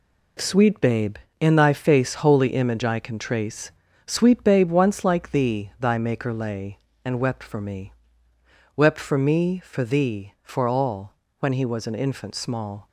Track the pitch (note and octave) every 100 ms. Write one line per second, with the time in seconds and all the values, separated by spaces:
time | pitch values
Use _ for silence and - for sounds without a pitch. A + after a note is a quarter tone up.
0 | _ _ _ - - F#3 G#3 G#3 B2+ A2+
1 | G#2 G#2+ _ _ D#3+ D#3 D3 C#3 - C3+
2 | B2+ - D3+ C#3+ C3 C3 B2 A#2 A#2 A2+
3 | - G#2+ - A#2 G#2+ - - _ _ _
4 | - - A#3 A#3+ A3 G3 F3 E3+ F#3+ -
5 | F#3+ F3 - C#3+ B2+ G#2+ G2+ _ B2 A#2
6 | A2+ A2+ B2 A2+ A2 G2+ G2 G2+ _ _
7 | B2+ B2 C3 B2+ - G#2+ G2+ G2 F#2+ _
8 | _ _ _ _ _ _ _ - D3+ D#3
9 | - C#3+ C#3 D#3+ F3 F#3 - - A#2 C#3+
10 | C3 G#2 G2+ _ - - A#2+ B2+ C3+ G2
11 | G2+ _ _ _ C#3+ C3 B2+ A#2 A#2 G#2+
12 | C3+ B2+ G2+ - - A#2 G#2 G#2 -